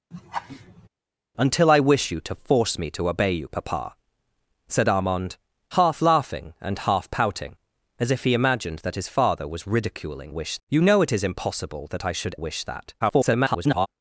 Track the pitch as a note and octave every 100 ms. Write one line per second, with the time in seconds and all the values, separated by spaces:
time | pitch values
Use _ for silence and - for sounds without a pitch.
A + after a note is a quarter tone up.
0 | _ E3+ - - - - - - - _
1 | _ _ _ - C3 - D#3+ D3+ C3+ C#3
2 | - D#2+ - - - C3 A2 - D#2 -
3 | F2 E2+ G2 F2 C#2 E2+ - D2+ - -
4 | _ _ _ _ _ _ _ - A2 G2
5 | F#2 F#2 F#2 - _ _ _ - F3 D3
6 | E3 D#3+ - - - - F#2+ G2+ - F#2+
7 | - - A2+ - C#2 - _ _ _ _
8 | A#2+ C3 B2+ A#2+ C3 B2 F2 D#2+ F2+ G2
9 | - - A#2+ F2 D2 E2 - A2+ G2 -
10 | D#2+ C#2 C#2+ D2+ D#2 - _ D3 F3+ G#3
11 | E3+ G#2+ F#2+ F2+ G2+ - F2+ D2 D2 F2+
12 | F#2 F2 F#2 - D#2+ - - - - _
13 | G#2+ C#3+ C3 A#2+ C3+ A2+ D3 - F#2+ _